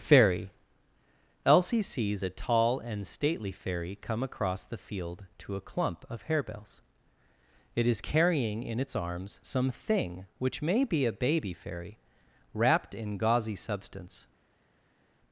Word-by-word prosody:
Fairy. 100 - +7 0.9
Elsie 180 - +7
sees 105 - 0
a 95 - -1
tall 115 +6 +2
and 105 -4 -6
stately 110 - -1
fairy 95 -1 -5
come 115 +2 -3
across 100 -7 -2
the 115 - -8
field 90 -2 -8
to 100 - -6
a - - -6
clump - - -3
of 115 - -9
harebells. 115 -10 -3 0.9
It 120 - +2
is 120 -3 +3
carrying 140 -7 +2
in 115 -2 -4
its 135 0 -1
arms 90 +3 -4
some 130 0 +2
thing 95 - -2
which 130 +3 -2
may 205 - +3
be 155 - +1
a 115 - +1
baby 130 - 0
fairy, 85 +4 -10 0.6
wrapped - - +3
in 105 -2 -5
gauzy 110 0 +2
substance. 95 -3 -6
110 Hz, 135 wpm, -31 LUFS, 95-130 Hz, 0.9 s, Fairy